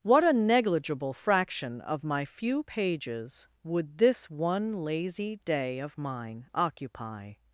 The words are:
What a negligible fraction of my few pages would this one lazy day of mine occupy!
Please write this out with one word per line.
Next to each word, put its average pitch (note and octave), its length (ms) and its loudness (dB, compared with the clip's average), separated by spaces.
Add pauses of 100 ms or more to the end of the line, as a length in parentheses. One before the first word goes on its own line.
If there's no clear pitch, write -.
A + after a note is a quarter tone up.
What B3+ 200 8
a E4 100 6
negligible F#3+ 800 2
fraction E3 680 0
of D3 220 -4
my C#3+ 220 -2
few B3+ 380 -4
pages D3 880 -6 (160)
would D#3+ 320 -4
this B3 320 4
one F3 420 -2
lazy F3+ 720 -4
day C3 360 -2
of D3 180 -10
mine B2 560 -8
occupy! A2+ 800 -4 (200)